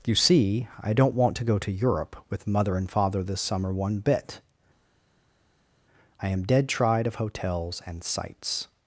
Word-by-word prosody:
"You 115 - +1
see 115 - +5
I 110 - -2
don't 135 +3 +5
want 125 0 +2
to 120 - -4
go 110 -3 +2
to 100 0 -4
Europe 120 +6 -1
with - - -8
mother 105 -2 +1
and 95 -1 -3
father 100 -1 +1
this 95 +1 -4
summer 95 0 -2
one 95 +2 -2
bit, 100 - -1 1.8
I 95 - -3
am 95 -1 -2
dead 135 +5 +3
tried 115 -3 +2
of 115 - -3
hotels 90 -6 -5
and 85 -1 -11
sights. - - -4
105 Hz, 170 wpm, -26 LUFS, 95-115 Hz, 1.8 s, see